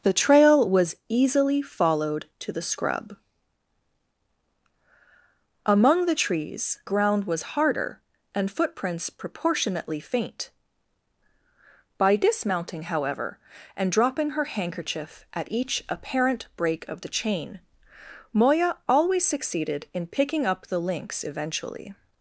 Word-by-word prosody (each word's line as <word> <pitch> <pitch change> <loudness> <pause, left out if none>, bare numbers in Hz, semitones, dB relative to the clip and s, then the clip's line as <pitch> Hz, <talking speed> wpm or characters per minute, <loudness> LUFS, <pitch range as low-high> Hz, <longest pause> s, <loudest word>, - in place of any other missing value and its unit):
The 195 - +4
trail 290 +7 +8
was 185 -3 +3
easily 275 +4 +3
followed 155 - 0
to - - -6
the - - -6
scrub: - - -3 2.5
among 260 - +5
the 330 - +2
trees 170 - -1
ground 205 0 +1
was 165 - -4
harder 305 +1 0 0.3
and 195 0 -2
footprints 185 - -3
proportionately 210 - -2
faint. 240 +8 -5 1.5
By 195 +1 +5
dismounting, 185 - -1
however, 150 -5 -4 0.4
and 190 -1 0
dropping 260 - +2
her 300 0 -1
handkerchief 170 - -6
at 165 -3 -6
each 250 +4 -2
apparent 255 -3 -1
break 165 -1 -2
of - - -9
the - - -10
chain, 205 -2 -3 0.7
Moya 295 +10 +4
always 355 +8 +4
succeeded 165 - -2
in 175 -2 -4
picking 280 - -1
up 185 0 -2
the 180 -2 -2
links 175 -2 -4
eventually. 155 +6 -6
205 Hz, 110 wpm, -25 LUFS, 170-280 Hz, 2.5 s, trail